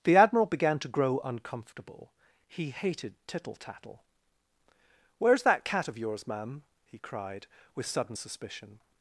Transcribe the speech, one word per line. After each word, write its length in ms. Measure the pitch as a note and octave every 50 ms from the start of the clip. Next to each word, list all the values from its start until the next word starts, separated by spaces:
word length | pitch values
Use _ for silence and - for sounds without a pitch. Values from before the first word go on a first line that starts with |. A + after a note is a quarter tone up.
| _
The 140 | F#3 E3+
Admiral 300 | F#3+ G#3+ G#3 - A#3 A3
began 320 | - E3+ C#3+ E3 D#3 D#3 D3
to 80 | -
grow 320 | C3+ A2+ C#3+ C#3 C3 B2+ - -
uncomfortable. 880 | C3 A#2+ A#2 _ - - A#2+ A2 - _ - - - - - - _ _ _ _ _ _ _ _
He 220 | _ - - D#3+ C#3+
hated 460 | B2+ - - F#3+ E3 - - G#2+ - _ _
tittle 280 | - - E3+ - B2+ G#2+
tattle. 480 | _ - - A2 - - A2 G#2 - _ _ _ _ _ _ _ _ _ _ _ _ _ _ _ _ _ _ _ _ _ _ _
"Where's 260 | _ - A#3 B3 - -
that 220 | B3 G3 C3 _
cat 220 | - - F#3+ D#3+
of 100 | - A2+
yours, 280 | A#2 A2+ A2 G#2+ G#2 -
ma'am?" 380 | - G#2+ G#2+ G#2+ A#2 C3+ D3 C#3+ _ _ _ _
he 120 | _ -
cried, 500 | A2 - - - G#2+ G2 G2 G2 G2+ - _ _ - - _ _
with 100 | - C3
sudden 320 | - - C#3+ A#2+ - A#2
suspicion. 640 | G#2 - G#2+ - - - A2 - - - G#2 G#2 G#2+ _ _ _ _